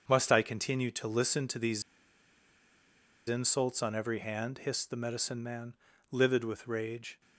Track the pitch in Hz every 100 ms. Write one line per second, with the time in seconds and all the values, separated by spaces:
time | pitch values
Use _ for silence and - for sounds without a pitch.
0 | - 131 - 113 107 110 - 131 123 -
1 | 110 110 127 147 131 123 113 107 - _
2 | _ _ _ _ _ _ _ _ _ _
3 | _ _ - 120 123 - 127 - 113 110
4 | 113 113 110 107 117 135 - 123 - 123
5 | 120 117 - 120 117 120 120 - _ _
6 | _ 127 127 127 113 104 123 113 113 117
7 | 113 - _